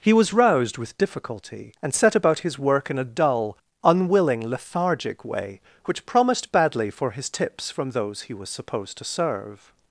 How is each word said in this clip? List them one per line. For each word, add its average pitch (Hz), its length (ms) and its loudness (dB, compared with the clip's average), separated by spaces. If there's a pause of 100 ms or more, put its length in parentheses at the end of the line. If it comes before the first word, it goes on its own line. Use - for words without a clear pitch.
He 214 120 6
was 220 200 6
roused 170 460 4
with - 180 -10
difficulty, 110 800 -6
and 151 140 -4
set 214 220 4
about 165 240 4
his 147 180 -6
work 139 320 0
in 139 80 -2
a 131 60 -2
dull, 120 520 0 (280)
unwilling, 170 680 2
lethargic 156 760 -4
way, 98 380 -8 (240)
which - 220 -6
promised 247 440 2
badly 127 380 2
for 123 220 -6
his 127 180 -10
tips - 400 -6
from 135 220 -6
those 104 320 -4
he - 100 -12
was 98 160 -12
supposed - 480 -8
to - 60 -16
serve. 104 600 -6 (260)